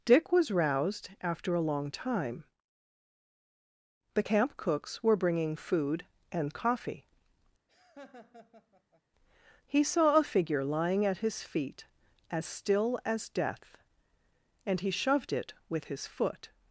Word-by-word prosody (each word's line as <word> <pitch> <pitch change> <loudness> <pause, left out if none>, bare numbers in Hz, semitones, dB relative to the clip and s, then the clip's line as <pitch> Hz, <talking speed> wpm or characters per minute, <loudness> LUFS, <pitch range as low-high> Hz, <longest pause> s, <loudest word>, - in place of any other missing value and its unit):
Dick 250 +9 +7
was 355 -3 +5
roused 170 +1 +1
after 175 0 -2
a 175 - +2
long 145 -2 -1
time. 255 - -3 1.7
The 210 - +3
camp 215 +6 +2
cooks 165 +5 -3
were 220 -1 +7
bringing 165 -4 0
food 165 +1 -1 0.3
and 155 -5 -2
coffee. 240 +1 -2 2.6
He 290 +1 +4
saw 310 0 +5
a 315 - +9
figure 165 - +1
lying 170 +8 +1
at 190 -3 +1
his 220 -1 -2
feet - - -5 0.4
as 165 -1 -3
still 215 +6 0
as 225 0 -2
death, - - -4 0.9
and 190 -4 0
he 195 0 -1
shoved 270 +8 +1
it - - -3
with 160 -3 -3
his 140 - -6
foot. - - -4
190 Hz, 120 wpm, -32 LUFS, 160-225 Hz, 2.6 s, a